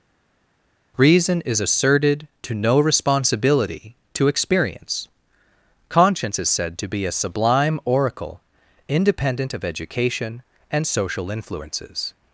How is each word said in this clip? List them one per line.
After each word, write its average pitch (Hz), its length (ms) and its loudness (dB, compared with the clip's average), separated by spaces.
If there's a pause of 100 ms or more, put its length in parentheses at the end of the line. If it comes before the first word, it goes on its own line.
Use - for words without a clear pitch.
(960)
Reason 170 440 6
is 113 180 -2
asserted 143 680 2 (180)
to 113 120 -6
no 113 240 4
responsibility 131 1160 0 (160)
to 139 160 2
experience; - 800 -4 (800)
conscience 165 500 2
is 87 100 -2
said 85 280 -4
to 104 100 -6
be 98 180 -4
a 87 60 -2
sublime 120 720 0
oracle 123 580 -2 (460)
independent 139 680 0
of 95 120 -6
education 117 760 -4 (300)
and 151 160 -2
social 95 440 -4
influences. - 840 -8 (220)